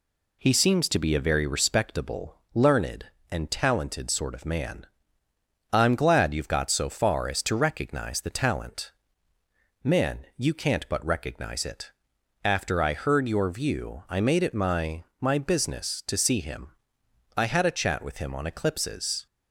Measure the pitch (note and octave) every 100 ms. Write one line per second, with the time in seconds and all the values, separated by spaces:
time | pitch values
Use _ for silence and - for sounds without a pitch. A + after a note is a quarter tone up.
0 | _ _ _ _ C3+ B2 F#3 F#3 D3+ -
1 | D#2+ D2+ D2+ D#2 D2 C#2 - A2+ - -
2 | - G2 - _ _ A#2 C#3+ C3+ C#2 -
3 | - _ _ E2+ D#2 - C#3 A2+ D2 -
4 | - - C#2 C2 D#2+ E2 C2 - - _
5 | _ _ _ _ _ _ _ G#2+ A#2 A#2+
6 | D#3 D#3+ E2 D2+ - D2+ C2+ - C#2+ -
7 | A2+ D2 B1+ C#2 - A2+ D#3 - C2 C2+
8 | A1+ - - - B2+ D2+ A1+ - - _
9 | _ _ _ _ _ _ _ _ B2+ F3
10 | D#2+ A#1+ - - C3 D#3 D#3 F#2 - D#2
11 | D#2+ E2 D2 - A1 A#1 - - - _
12 | _ _ _ _ G2+ G2 - F2 D#2 D2+
13 | C#3+ C#3+ B2+ G#2+ F#2+ F#2 D3 C#2+ A#1 A1+
14 | - F#2+ A2 F3 F3+ A2 F#2 E2+ D#2+ D#2+
15 | - _ C3 C#3+ C#3 F3 - A#2+ - -
16 | - - - A#2+ D#2 - - _ _ _
17 | _ _ _ - A2+ E3 F3 - G2 C#2+
18 | C#2+ - C#2+ C2+ D#2 - D#3+ - - G#2
19 | - - - _ _